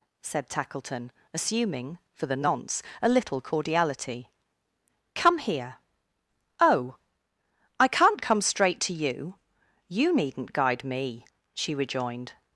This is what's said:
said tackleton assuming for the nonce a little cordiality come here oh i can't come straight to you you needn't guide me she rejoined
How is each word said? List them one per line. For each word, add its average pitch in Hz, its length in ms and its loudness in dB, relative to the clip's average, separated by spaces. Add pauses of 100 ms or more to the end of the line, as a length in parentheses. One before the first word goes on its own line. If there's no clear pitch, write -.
(200)
said - 280 -6
tackleton 131 640 -6 (220)
assuming 165 640 -4 (160)
for - 120 -4
the 135 100 0
nonce - 460 -2 (200)
a 214 80 2
little 240 320 0
cordiality 151 880 -2 (880)
come 349 220 6
here 131 400 -4 (840)
oh 156 360 4 (840)
i 262 80 6
can't 403 340 4
come 214 200 2
straight - 400 0
to - 120 -2
you 156 420 -4 (520)
you 285 280 2
needn't 135 380 0
guide 127 300 2
me 127 420 -4 (280)
she - 220 -4
rejoined 123 580 -4 (220)